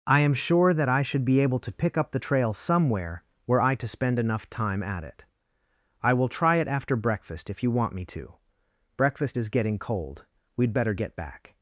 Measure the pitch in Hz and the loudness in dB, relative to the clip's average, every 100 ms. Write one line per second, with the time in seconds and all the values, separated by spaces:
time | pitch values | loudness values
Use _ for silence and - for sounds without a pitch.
0 | - 143 147 135 - 170 180 156 135 131 | 4 4 4 2 2 4 4 4 2 2
1 | 139 139 127 131 139 127 - - 170 160 | 0 0 2 4 4 0 -4 -2 -2 0
2 | 147 131 - 135 117 107 - 170 151 104 | -2 -4 0 0 0 -2 0 2 2 0
3 | 85 85 _ _ - 123 127 131 117 - | -2 -8 _ _ 0 2 2 0 -4 -2
4 | 127 120 113 110 - - 107 98 95 90 | 0 0 0 -2 -6 -4 -2 -2 -4 -6
5 | 78 - _ _ _ _ _ _ _ _ | -8 -16 _ _ _ _ _ _ _ _
6 | 120 127 127 - 165 170 156 139 - 123 | 0 2 0 2 2 2 0 -4 -2 -2
7 | 117 107 - 82 - 98 123 120 113 92 | 0 -2 -6 -10 -8 -4 -2 0 -2 -4
8 | 87 85 64 - _ _ _ _ _ - | -10 -10 -12 -18 _ _ _ _ _ 0
9 | 135 - 143 123 110 123 110 104 - 104 | 0 0 -4 -2 0 0 0 -2 -4 -6
10 | 73 69 - _ _ - 123 113 113 101 | -6 -12 -20 _ _ -2 0 2 0 -2
11 | 104 - 76 - - _ | -6 -8 -12 -14 -20 _